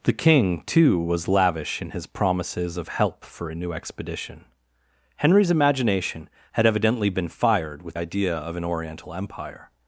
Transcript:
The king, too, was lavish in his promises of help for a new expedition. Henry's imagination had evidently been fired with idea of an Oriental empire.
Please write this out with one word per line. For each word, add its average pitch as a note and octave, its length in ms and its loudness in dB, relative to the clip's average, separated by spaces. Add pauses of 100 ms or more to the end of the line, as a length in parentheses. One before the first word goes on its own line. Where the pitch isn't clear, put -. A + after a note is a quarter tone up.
The A#2 100 2
king, A2 520 4
too, C#3 340 4
was E2+ 280 -2
lavish F2+ 540 0
in F2 100 -8
his F2 160 -8
promises F2+ 680 -2
of E2+ 120 -6
help - 360 -2
for - 260 -10
a D#2+ 60 -8
new F2 160 -4
expedition. - 760 -10 (720)
Henry's F3+ 340 4
imagination B2+ 760 0 (260)
had A2+ 120 2
evidently A2 440 2
been F2+ 180 -2
fired E2 560 0
with E2+ 140 -10
idea F2 420 -2
of E2 180 -6
an E2+ 80 -4
Oriental E2 520 -6
empire. - 560 -10 (160)